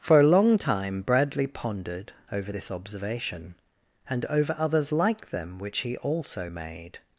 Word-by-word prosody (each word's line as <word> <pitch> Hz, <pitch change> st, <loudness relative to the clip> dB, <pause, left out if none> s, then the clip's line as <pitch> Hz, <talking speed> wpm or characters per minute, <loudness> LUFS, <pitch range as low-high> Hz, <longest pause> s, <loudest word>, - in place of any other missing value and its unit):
For 160 Hz, -3 st, +8 dB
a 145 Hz, -, +9 dB
long 205 Hz, +7 st, +7 dB
time 95 Hz, -, -2 dB
Bradley 135 Hz, +5 st, +3 dB
pondered 100 Hz, -8 st, -7 dB, 0.2 s
over 100 Hz, 0 st, -4 dB
this 100 Hz, -1 st, -7 dB
observation, 95 Hz, -2 st, -6 dB, 0.5 s
and 125 Hz, -2 st, -2 dB
over 150 Hz, +1 st, +1 dB
others 155 Hz, -1 st, +1 dB
like 215 Hz, +8 st, +1 dB
them 90 Hz, +2 st, -7 dB
which 100 Hz, +2 st, -3 dB
he 125 Hz, 0 st, -4 dB
also 135 Hz, -, -3 dB
made. 85 Hz, 0 st, -11 dB
115 Hz, 150 wpm, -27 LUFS, 95-150 Hz, 0.5 s, a